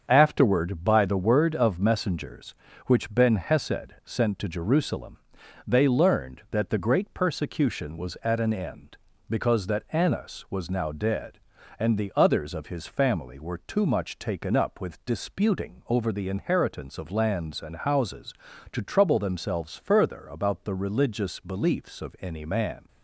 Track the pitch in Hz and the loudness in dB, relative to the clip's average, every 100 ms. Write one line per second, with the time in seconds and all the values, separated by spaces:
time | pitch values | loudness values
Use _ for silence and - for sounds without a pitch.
0 | - 131 151 - 120 90 87 87 92 107 | 6 6 6 6 4 4 0 0 4 4
1 | 98 98 92 131 160 156 117 85 104 113 | 4 2 4 4 2 2 0 2 0 2
2 | 98 85 65 60 - _ - - - 123 | -2 -4 -6 -14 -20 _ -20 -20 0 0
3 | - 107 123 107 - 156 - 101 - - | 2 4 4 4 2 -2 0 -6 -6 -20
4 | - - 110 101 98 85 87 147 - 80 | -10 -2 -2 0 -4 -4 2 2 2 -6
5 | 58 60 _ - - - - 123 143 123 | -8 -18 _ -20 -20 -16 0 4 4 4
6 | 180 110 65 64 - 107 104 104 107 147 | 4 2 -2 -14 -4 -2 0 -2 2 0
7 | 208 - 180 - 143 - 135 - 76 82 | 0 -2 -2 0 -6 0 0 0 -10 -6
8 | 90 - 117 113 113 104 82 - - - | -8 -4 -2 0 0 0 -6 -10 -20 -20
9 | _ _ _ 110 120 117 95 107 - 160 | _ _ _ -2 2 0 0 -4 -2 0
10 | 175 113 - - - 98 85 92 78 76 | 2 0 -4 -16 -6 -6 -2 -2 -2 -2
11 | 107 92 57 - _ _ - - 117 104 | -2 -2 -6 -18 _ _ -20 -2 0 0
12 | 98 - 175 117 76 85 - 87 - - | 0 2 4 2 0 -8 -6 -10 -8 0
13 | 135 95 64 76 80 87 - 208 196 104 | 0 0 -4 -10 -8 -8 -4 -2 0 0
14 | 87 - - 95 95 131 95 - 92 - | -2 -8 -6 -4 0 0 0 -4 -10 -8
15 | - 117 - - 214 185 80 - - 120 | -6 -4 -6 -2 0 0 -4 -12 -2 0
16 | 110 101 95 95 - 185 127 - 67 - | 0 -2 -2 -4 0 0 0 -4 -10 -10
17 | 78 101 110 95 80 - 80 85 143 143 | -4 0 0 0 -4 -8 -10 -6 -2 0
18 | 113 - - - - - - - 104 - | -2 -6 -16 -20 -20 -20 -10 -8 0 2
19 | 196 117 98 90 - 87 78 - - 208 | 4 4 0 -4 -2 -4 -4 -14 2 2
20 | 143 - - 80 101 98 - 95 98 110 | 2 -2 -14 -4 -2 -2 -4 -4 -2 0
21 | 143 104 98 - 87 95 160 123 - - | 0 0 -4 -6 -8 -2 0 -2 -6 -12
22 | 73 - 92 80 76 104 101 67 - _ | -12 -8 -8 -8 -4 -2 -2 -6 -16 _